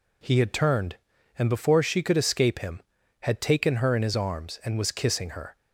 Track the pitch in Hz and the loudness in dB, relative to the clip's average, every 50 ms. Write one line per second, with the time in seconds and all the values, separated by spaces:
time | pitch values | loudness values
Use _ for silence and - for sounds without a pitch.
0 | _ _ _ _ - - 127 123 120 104 - - 156 151 139 113 95 90 - _ | _ _ _ _ -2 2 2 2 2 2 0 0 2 2 2 0 -2 -4 -8 _
1 | _ _ _ _ _ _ _ - 120 117 120 - - 151 156 165 147 - - 185 | _ _ _ _ _ _ _ -2 0 0 0 0 2 4 4 4 4 2 -2 -2
2 | 160 - 170 160 139 - - - 135 120 - - - 90 85 92 _ _ _ _ | 0 2 0 2 2 0 2 4 2 2 2 0 -8 -10 -10 -12 _ _ _ _
3 | _ _ _ _ - - 117 - - - 151 151 - 160 135 117 123 131 123 113 | _ _ _ _ -2 -2 -2 -2 2 0 2 2 2 0 0 0 0 0 2 2
4 | 110 110 104 113 98 98 87 80 82 82 - - - 113 110 110 104 - - - | 0 0 0 -2 -2 -2 -4 -6 -10 -12 -16 -10 -6 -4 -4 -2 -4 -4 -4 -2
5 | - 120 - - 95 85 - 85 71 - - _ _ _ | -2 -2 -2 -2 -6 -8 -10 -12 -14 -14 -18 _ _ _